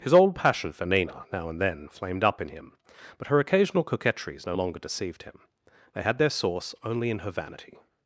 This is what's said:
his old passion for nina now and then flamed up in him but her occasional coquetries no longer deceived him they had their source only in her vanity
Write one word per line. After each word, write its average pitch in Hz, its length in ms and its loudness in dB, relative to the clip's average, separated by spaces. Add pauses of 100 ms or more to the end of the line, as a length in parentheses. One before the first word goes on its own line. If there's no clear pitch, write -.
his 131 140 2
old 190 180 8
passion 120 380 0
for 90 160 -6
nina 92 440 2
now 85 160 -4
and 82 140 -6
then 78 260 -2
flamed 95 360 -4
up 104 180 2
in 82 80 -8
him - 240 -16 (460)
but - 80 -12
her 143 120 4
occasional 185 440 2
coquetries - 640 -2
no 87 100 -2
longer 90 260 -2
deceived - 440 -8
him - 180 -18 (540)
they 98 80 -6
had 123 160 0
their 151 120 4
source - 440 -4 (100)
only 117 240 -2
in 107 120 -2
her 98 100 -8
vanity - 480 -12 (280)